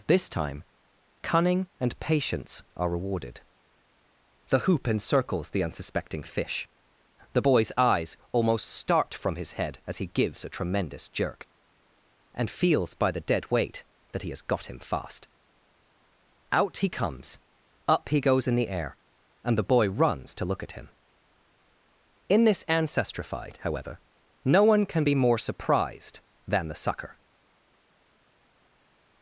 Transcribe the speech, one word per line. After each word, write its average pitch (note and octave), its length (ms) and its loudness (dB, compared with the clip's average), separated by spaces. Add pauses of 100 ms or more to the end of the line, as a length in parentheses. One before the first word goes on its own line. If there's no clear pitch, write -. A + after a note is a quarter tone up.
This F#3 220 4
time, D2 340 -4 (580)
cunning F3+ 460 2 (120)
and B2 200 -2
patience - 640 -2 (120)
are F2 140 -2
rewarded. F2 520 -4 (1080)
The C3 100 4
hoop - 280 2
encircles G#2+ 640 0
the F#2+ 120 0
unsuspecting - 600 -4
fish. - 440 -4 (680)
The B2+ 80 2
boy's A#2 380 4
eyes G#2 400 2 (140)
almost A#2 380 2
start - 440 0
from F2+ 220 -4
his E2+ 180 -4
head D#2 320 -4
as F2+ 120 -4
he F#2+ 100 -4
gives F#2+ 360 0
a D#2+ 60 -8
tremendous F2+ 600 -4
jerk, - 360 -4 (880)
and A#2+ 160 -2
feels C#3+ 440 0
by G2 180 0
the E2 100 -4
dead - 300 -2
weight A#2 320 -2 (280)
that E2+ 120 -6
he E2 60 -6
has C#2 120 -6
got - 280 -4
him B1 100 -12
fast. - 480 -6 (1200)
Out C3 260 0
he G3 120 0
comes, C#2 480 -4 (500)
up - 220 0
he D3+ 120 2
goes C3 260 2
in B2 80 2
the A#2+ 140 0
air, E2 280 -6 (460)
and A#2+ 140 2
the G#2 60 0
boy A#2 260 4
runs G2 460 0
to G2 100 -2
look F#2 180 -2
at - 80 -12
him. - 180 -14 (1400)
In A3+ 180 6
this G#3+ 220 4
ancestrified, - 880 -2
however, D2 420 -6 (440)
no D#3+ 200 6
one G#3 220 6
can D#3+ 200 0
be C#3+ 120 4
more B2 220 4
surprised - 840 -2 (260)
than F#2 220 0
the D#2 80 -6
sucker. - 420 -4 (2000)